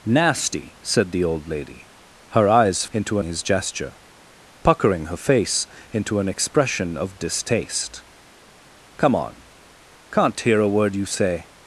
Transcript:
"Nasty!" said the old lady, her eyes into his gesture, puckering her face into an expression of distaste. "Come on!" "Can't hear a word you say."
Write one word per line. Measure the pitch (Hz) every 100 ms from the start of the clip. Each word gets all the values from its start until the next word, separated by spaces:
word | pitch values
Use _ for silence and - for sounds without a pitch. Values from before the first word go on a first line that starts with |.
"Nasty!" | 110 131 170 135 - 78 - -
said | - - 92
the | 90
old | 85 80 78
lady, | 76 65 60 - - - - -
her | 113 101
eyes | 113 104 92 -
into | 107 98 104
his | 85 82
gesture, | - 95 - - 67 - - - - - - -
puckering | - 160 117 87 78
her | 85
face | - 131 87 - - - -
into | 110 101 104
an | 98
expression | 95 - 151 131 - 87 78
of | 92 95
distaste. | 85 - - 110 110 - - - - - - - - - - - - -
"Come | 147
on!" | 98 60 - - - - - - - -
"Can't | - 156 -
hear | 123 107
a | 104
word | 104 104
you | 98
say." | 98 - 98 85 - -